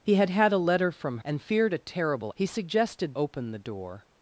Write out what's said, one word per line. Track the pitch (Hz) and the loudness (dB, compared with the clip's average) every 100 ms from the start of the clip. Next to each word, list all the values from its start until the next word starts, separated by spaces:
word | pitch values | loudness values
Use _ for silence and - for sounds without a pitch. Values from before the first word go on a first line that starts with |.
He | - | 4
had | 196 196 | 4 4
had | 190 214 | 4 4
a | 196 | 4
letter | 170 180 180 | 2 2 2
from | - 147 120 | -2 -6 -6
and | 127 147 | -4 -6
feared | - 220 220 | 0 2 2
a | 165 | 0
terrible. | - 180 160 135 107 | -6 -2 -2 -2 -4
He | - 190 | -4 -4
suggested | - 170 214 226 - 160 | -4 -2 0 0 -4 -6
open | 131 147 - 117 | -2 -4 -4 -8
the | 110 | -8
door. | 107 98 92 98 _ _ | -8 -8 -10 -12 _ _